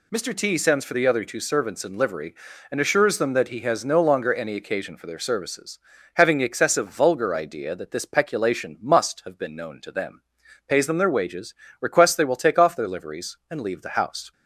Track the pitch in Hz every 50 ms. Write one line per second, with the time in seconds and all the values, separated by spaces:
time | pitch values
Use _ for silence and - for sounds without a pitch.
0 | _ _ 202 226 - 254 214 - - 208 185 147 - 165 147 139 - - 127 123
1 | 127 131 120 117 98 - - 110 - - 147 147 131 110 92 - - 98 95 101
2 | 135 113 92 76 76 82 _ - - - - - - - - 139 143 - - 202
3 | 208 208 180 - 156 135 127 131 123 - 127 117 104 123 113 107 110 135 151 170
4 | 170 151 143 131 117 123 - 120 117 107 104 101 - - 110 98 95 - 80 -
5 | - 82 82 80 - - 120 104 85 - - - - - - _ _ _ - -
6 | - _ _ - 175 160 160 139 131 117 - - 165 147 - 139 110 95 - -
7 | 135 170 170 127 120 98 82 80 80 73 80 76 69 76 87 90 98 _ - 123
8 | - _ - 151 143 - - 110 110 117 120 - - 85 73 80 101 135 170 151
9 | - - - - _ 95 92 _ 95 80 76 80 82 80 71 - - - 73 92
10 | 90 71 - _ _ _ _ _ _ - - _ _ - 143 139 135 147 160 170
11 | 196 190 143 110 90 87 87 87 110 - - _ - - - _ - 123 - 170
12 | 170 175 - - 160 131 127 - - 160 147 - 170 170 - - 113 95 92 85
13 | 78 78 76 85 90 - - _ _ _ 170 151 113 98 92 76 - - - 117
14 | 95 - - - - - _ _ _